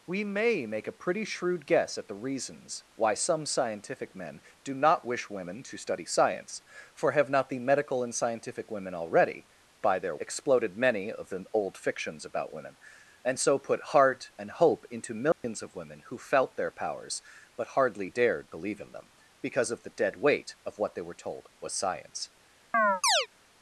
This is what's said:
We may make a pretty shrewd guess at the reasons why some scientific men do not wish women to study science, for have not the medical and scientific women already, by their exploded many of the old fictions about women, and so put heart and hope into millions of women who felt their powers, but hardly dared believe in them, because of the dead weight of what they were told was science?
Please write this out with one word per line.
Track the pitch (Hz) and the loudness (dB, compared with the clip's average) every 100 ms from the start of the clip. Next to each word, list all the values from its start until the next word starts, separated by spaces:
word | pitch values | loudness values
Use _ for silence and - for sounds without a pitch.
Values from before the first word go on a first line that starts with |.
| - | -4
We | 190 | -4
may | 208 196 233 208 | -2 0 2 0
make | 113 110 110 | -2 -4 -6
a | - | -4
pretty | - 185 | -2 -2
shrewd | 175 - 175 175 143 | -4 -2 0 -2 4
guess | 156 95 | 4 4
at | - - | -4 -8
the | |
reasons | 101 127 135 - 76 64 - _ | -8 -4 -4 -6 -12 -14 -14 _
why | - 107 | 2 2
some | 104 - 160 | 4 2 0
scientific | 147 - 123 104 - 131 113 | 0 0 0 -2 -8 -10 -8
men | 95 82 71 - - | -10 -12 -12 -20 -14
do | - | -8
not | 135 151 170 | 4 4 4
wish | 113 120 - | 0 -4 -4
women | 101 87 104 | -8 -8 -10
to | - 101 | -12 -10
study | - 92 | -4 -4
science, | 80 - 139 73 - - - - - | 0 4 4 2 -8 -16 -16 -20 -20
for | - 151 | -2 2
have | 139 135 | 4 4
not | 139 131 | 2 0
the | 131 | -4
medical | 120 139 143 131 | 2 2 2 -2
and | 120 | -2
scientific | 113 120 113 - 117 - | -2 -2 -2 -8 -10 -8
women | 104 92 | -8 -6
already, | 87 82 143 135 - - _ _ _ | -6 2 4 4 0 -16 _ _ _
by | 104 92 | 2 2
their | 90 76 | 0 -4
exploded | - - - 127 110 95 | -6 -4 4 4 4 2
many | 127 110 101 | 2 2 -4
of | - 85 | -8 -8
the | 92 92 | -8 0
old | 110 95 - | 0 0 -2
fictions | 139 - - 78 | -4 -4 -8 -10
about | 87 85 71 | -8 -6 -6
women, | 78 67 - - - - - | -10 -14 -18 -20 -20 -20 -4
and | 123 131 | -4 2
so | 156 139 | 2 2
put | - 117 | 2 -2
heart | - 147 135 123 - - | 4 6 6 4 -10 -14
and | 104 | -12
hope | - 160 110 - | 4 4 4 -4
into | 117 - | -12 -8
millions | 110 139 - 123 107 | -2 0 0 -2 -8
of | 98 | -10
women | 92 78 76 - | -12 -12 -16 -14
who | 127 | -14
felt | - 135 131 | 0 2 2
their | - 85 | -2 -4
powers, | - 87 67 57 - - - - - | -4 -6 -6 -8 -10 -10 -20 -16 -8
but | 113 | -2
hardly | - 131 98 92 | 2 0 0 -6
dared | 120 120 80 69 | 2 2 2 -6
believe | 85 92 90 | -8 -6 -8
in | 65 | -10
them, | 57 - _ _ _ | -16 -18 _ _ _
because | 135 135 113 | -4 0 0
of | 113 | -2
the | - | -8
dead | - 104 | -2 -2
weight | 90 135 98 - - | 2 2 2 -2 -10
of | - - | -12 -2
what | 98 | -2
they | - | -2
were | 85 | -10
told | 85 101 69 - _ | -10 -10 -10 -14 _
was | 78 | -8
science? | - 95 82 - - - _ _ _ _ - 622 - - 698 466 _ _ _ | -4 -2 -4 -10 -12 -12 _ _ _ _ 2 2 2 2 2 0 _ _ _